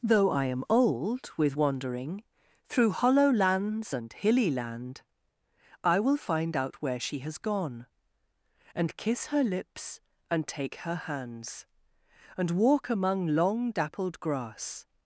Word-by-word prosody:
Though 215 -4 +5
I 140 -1 +1
am 130 0 -2
old 225 - +2
with 145 -3 +2
wandering 140 - -2 0.4
Through 235 -5 +3
hollow 275 +5 +5
lands 200 - +1
and 115 -3 -5
hilly 220 -3 +3
land, 125 0 -6 0.8
I 175 +1 +5
will 270 +7 +3
find 165 - -2
out 130 0 -3
where 130 -4 -2
she 145 +3 -3
has 155 +3 -7
gone, 160 - -4 0.9
And 170 -2 -2
kiss 230 +3 -2
her 295 -1 +2
lips 185 -7 -4 0.3
and 160 -3 0
take 140 -3 -5
her 170 -1 -4
hands; 130 -8 -8 0.7
And 180 -2 0
walk 250 +10 +4
among 190 -5 +1
long 195 +10 +2
dappled 180 0 -3
grass. 130 - -5
170 Hz, 135 wpm, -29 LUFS, 135-215 Hz, 0.9 s, Though